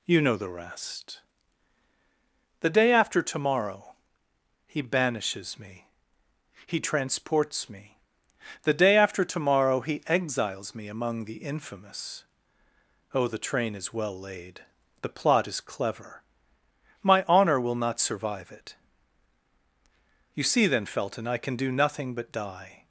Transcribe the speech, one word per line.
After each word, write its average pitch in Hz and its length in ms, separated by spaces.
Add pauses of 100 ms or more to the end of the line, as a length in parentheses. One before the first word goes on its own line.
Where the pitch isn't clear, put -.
You 170 140
know 135 160
the 98 140
rest. - 720 (1400)
The 160 100
day 214 200
after 220 300
tomorrow 123 720 (720)
he - 160
banishes 120 800
me, 92 260 (800)
he 170 140
transports 151 920
me; 101 280 (680)
the 156 100
day 185 240
after 208 260
tomorrow 135 580
he 147 260
exiles 120 680
me 107 140
among 113 380
the 110 180
infamous. 107 800 (920)
Oh, 127 140
the 110 100
train 117 380
is 95 180
well 107 260
laid; 92 420 (420)
the - 120
plot 131 320
is 101 140
clever. - 640 (800)
My 190 240
honor 170 340
will 120 160
not 117 220
survive 104 520
it! - 240 (1600)
You 147 100
see, 226 220
then, 123 220
Felton, 110 400
I 120 100
can 131 180
do 131 160
nothing 135 440
but 117 160
die. 95 480 (100)